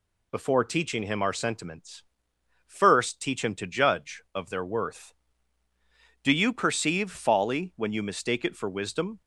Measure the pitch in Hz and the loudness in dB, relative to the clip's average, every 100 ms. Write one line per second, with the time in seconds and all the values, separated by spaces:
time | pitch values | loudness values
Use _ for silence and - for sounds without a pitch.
0 | _ _ _ 127 - 131 117 165 151 117 | _ _ _ -6 2 2 2 -2 -2 -4
1 | 101 104 98 - 113 110 87 80 - - | -4 0 0 0 -4 -4 -10 -14 -18 -20
2 | _ _ _ _ _ _ _ - 196 131 | _ _ _ _ _ _ _ 4 6 6
3 | - - 143 127 117 101 95 98 139 87 | 4 -6 -4 -2 -2 -2 -6 2 4 2
4 | - - _ 98 87 95 90 113 87 - | -4 -18 _ -10 -6 -6 -4 -4 -4 -8
5 | - _ _ _ _ _ _ _ _ _ | -20 _ _ _ _ _ _ _ _ _
6 | _ _ 131 151 220 233 175 - 156 180 | _ _ 2 4 2 2 -2 2 0 0
7 | 202 - - 104 107 139 185 - 107 107 | -2 -2 2 2 2 -2 -6 -4 -2 -2
8 | 101 95 - 120 - - 104 95 104 - | -4 -4 -2 -2 -2 -4 -6 -4 -4 -4
9 | 185 220 | -6 -6